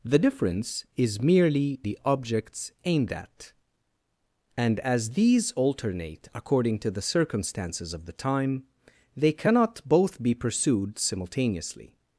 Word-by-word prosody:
The 140 +5 +4
difference 120 - -1
is 115 -4 0
merely 145 -4 +4
the 105 -1 -6
objects 115 -5 -2
aimed 155 - +1
at; - - -11 1.0
and 115 -3 +1
as 120 -4 -1
these 235 - +4
alternate 100 - -3
according 120 -6 0
to 110 - -3
the 100 0 -7
circumstances 100 - -2
of 85 0 -12
the 85 - -13
time, 135 +1 -2 0.5
they 155 0 +4
cannot 225 +6 +3
both 165 -1 +3
be 120 -1 +2
pursued 115 -3 0
simultaneously. 95 - -3
125 Hz, 125 wpm, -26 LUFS, 105-145 Hz, 1.0 s, The